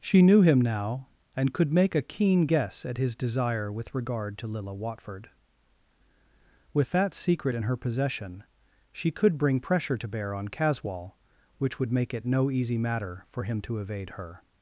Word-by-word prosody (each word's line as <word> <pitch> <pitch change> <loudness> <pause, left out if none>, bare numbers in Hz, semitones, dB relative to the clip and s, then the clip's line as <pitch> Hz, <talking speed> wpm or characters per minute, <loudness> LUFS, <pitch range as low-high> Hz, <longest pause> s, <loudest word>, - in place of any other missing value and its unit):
She 190 -2 +6
knew 195 +4 +10
him 160 -8 +7
now, 115 +2 -1 0.3
and 135 0 0
could 155 +1 +1
make 180 +2 +4
a 155 - +4
keen 185 - +2
guess 155 -4 0
at 125 -1 -6
his 130 -2 -1
desire 120 -4 -2
with 110 +2 -9
regard 115 -5 -4
to 115 - -7
Lilla 105 -3 -7
Watford. 110 -1 -9 1.4
With 145 -3 +1
that 190 +2 +2
secret 155 -8 0
in 115 -1 -3
her 125 +4 0
possession, 120 -6 -4 0.5
she 165 - -1
could 200 -2 +3
bring 140 -3 +2
pressure 150 -3 0
to 115 - -7
bear 100 -2 -5
on 100 +1 -6
Caswall 100 - -3 0.4
which 135 +1 -3
would 125 -2 -2
make 125 0 0
it 115 0 -6
no 130 +2 +2
easy 120 -2 -1
matter 110 -6 -4
for - - -6
him 110 0 -4
to 115 0 -5
evade 100 -1 -8
her. 90 -2 -13
120 Hz, 180 wpm, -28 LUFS, 105-140 Hz, 1.4 s, knew